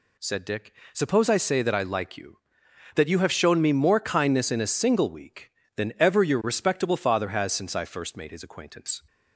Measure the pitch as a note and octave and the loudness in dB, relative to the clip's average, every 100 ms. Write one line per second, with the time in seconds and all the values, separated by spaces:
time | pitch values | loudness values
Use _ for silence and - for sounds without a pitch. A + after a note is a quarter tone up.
0 | _ _ - G2+ F2+ G#2+ - _ - - | _ _ -8 -6 -6 -10 -10 _ -14 -6
1 | C#3+ G#3 A3+ A3 - C3+ A#2 G#2 F#2+ F#2+ | 0 2 4 2 2 2 2 0 -2 -4
2 | F#2 - D2+ _ _ _ _ _ - - | -6 -12 -20 _ _ _ _ _ -4 0
3 | D3 F#3 F#3 - F3 E3+ D#3 C#3 D3+ G#3+ | 2 2 2 2 2 4 4 4 4 2
4 | G#3+ E3 C#3+ C3 B2 A#2 G#2+ - A#3+ A3+ | 0 0 2 2 0 -2 0 0 2 2
5 | A#2+ D#2 C#2 - - _ _ - G#2+ - | 0 -4 -18 -20 -20 _ _ -6 -6 2
6 | F3 G3 F3+ C3 A2 - F#3+ F#3 F#3 F3+ | 2 4 2 0 -2 -2 -2 -2 -2 0
7 | B2+ A2 G2+ G#2+ G2 - F#2 F#2 E2 F2+ | 2 0 0 -2 -2 -4 -4 -6 -6 -8
8 | E2 - D#2 E2 - - D2+ - - - | -10 -10 -14 -14 -16 -16 -18 -14 -10 -10
9 | _ _ _ | _ _ _